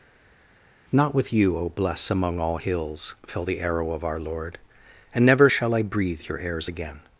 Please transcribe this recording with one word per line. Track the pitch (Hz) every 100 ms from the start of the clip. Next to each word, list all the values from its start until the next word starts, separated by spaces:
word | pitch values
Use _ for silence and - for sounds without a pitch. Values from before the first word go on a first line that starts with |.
| _ _ _ _ _ _ _ _ _
"Not | 131 147
with | 139 -
you, | 110 98 82
O | 87
bless | - 92 82 -
among | 98 87 87
all | 82 82
hills, | - 87 78 78 - - -
fell | -
the | 87 85
Arrow | 87 85 82
of | 80
Our | 82 80
Lord! | 78 80 82 - - _ - - _
And | 123 123
never | 131 139
shall | - 117
I | 113
breathe | 101 101 92 80 -
your | 78
airs | 87 82 80
again!" | 85 78 76 _